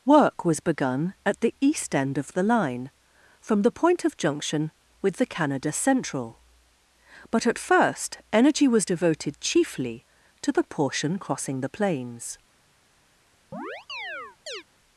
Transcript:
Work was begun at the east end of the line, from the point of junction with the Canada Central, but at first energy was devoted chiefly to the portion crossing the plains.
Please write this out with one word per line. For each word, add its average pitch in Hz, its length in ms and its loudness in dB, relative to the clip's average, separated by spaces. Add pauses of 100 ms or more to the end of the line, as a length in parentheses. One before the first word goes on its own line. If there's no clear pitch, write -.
Work 269 380 6
was 165 160 2
begun 147 540 0 (140)
at - 140 -2
the 233 200 0
east - 320 0
end 135 240 0
of - 160 -6
the 180 80 0
line, 151 480 0 (500)
from 208 220 0
the 233 80 4
point 349 340 2
of 330 140 -2
junction 151 540 -2 (300)
with 196 160 -2
the - 80 0
Canada 139 480 -4
Central, 151 680 -2 (920)
but 226 160 0
at 233 120 2
first - 640 2 (120)
energy 277 340 4
was 233 200 4
devoted 160 580 0
chiefly 127 640 -2 (380)
to - 80 -2
the 330 120 0
portion 165 540 -2
crossing 135 440 -6
the 131 140 -6
plains. 127 600 -4 (2500)